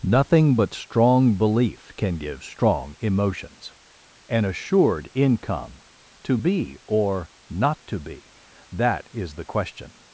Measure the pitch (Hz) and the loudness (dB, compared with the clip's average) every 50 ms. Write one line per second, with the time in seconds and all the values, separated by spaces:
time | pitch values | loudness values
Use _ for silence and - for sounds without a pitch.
0 | - 90 110 131 143 - 175 160 156 151 127 113 104 92 - - - - - 117 | 2 2 2 2 4 4 4 6 6 6 4 4 2 0 -2 -14 -16 -4 0 2
1 | 117 123 127 127 131 123 107 92 110 107 110 117 123 104 - - - - - - | 4 4 4 6 4 4 4 4 2 2 2 2 2 0 -2 -8 -20 -20 -6 -4
2 | 113 95 87 78 73 76 69 67 - - - - 127 110 87 71 - 73 71 _ | -2 -2 -2 -4 -6 -8 -10 -10 -14 -18 -6 0 0 0 0 0 -4 -10 -12 _
3 | - 107 98 98 104 98 90 - - - - - - - - _ _ _ _ _ | -4 0 0 2 2 0 -2 -4 -12 -16 -20 -20 -20 -20 -20 _ _ _ _ _
4 | _ _ _ _ _ - 123 113 107 95 90 - - - 190 196 170 117 90 78 | _ _ _ _ _ -2 -2 0 0 -2 -4 -6 -6 0 2 4 4 4 2 -2
5 | 73 - _ 131 139 135 123 104 - - 95 76 60 57 - - _ _ _ _ | -6 -6 _ 0 2 2 2 0 0 -6 -6 -6 -6 -12 -18 -20 _ _ _ _
6 | _ _ _ _ - - 131 113 113 170 202 190 113 67 67 - _ - 107 107 | _ _ _ _ -4 -2 -2 0 0 -2 -2 -2 -4 -6 -10 -18 _ -2 -2 0
7 | 104 98 98 92 82 - _ _ _ _ 80 90 113 143 160 - _ - 117 90 | 0 0 -2 -4 -6 -10 _ _ _ _ -4 -2 -2 -2 -2 -4 _ -8 -8 -8
8 | 73 78 73 65 _ _ _ _ _ _ - - - _ 90 87 120 123 101 76 | -8 -10 -14 -16 _ _ _ _ _ _ -20 -20 -18 _ -4 0 0 0 0 -2
9 | - - - 117 95 82 73 73 82 - - 110 101 - - - - - - - | -8 -10 -8 -8 -8 -8 -8 -12 -14 -4 -4 -4 -4 -4 -10 -16 -20 -20 -20 -20
10 | - _ | -20 _